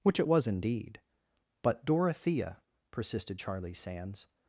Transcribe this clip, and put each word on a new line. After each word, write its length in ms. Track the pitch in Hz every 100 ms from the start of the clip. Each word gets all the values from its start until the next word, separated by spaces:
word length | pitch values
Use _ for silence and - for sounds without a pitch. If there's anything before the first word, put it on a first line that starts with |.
Which 160 | 196 185
it 80 | 151
was 220 | 165 117
indeed. 540 | 95 110 117 - - _ _ _ _ _ _
"But 200 | 123 -
Dorothea!" 760 | 139 160 180 156 - 156 87 95 _ _ _
persisted 480 | - 110 110 - 95
Charlie 360 | - 95 90
Sands. 540 | 87 92 87 95 98 - _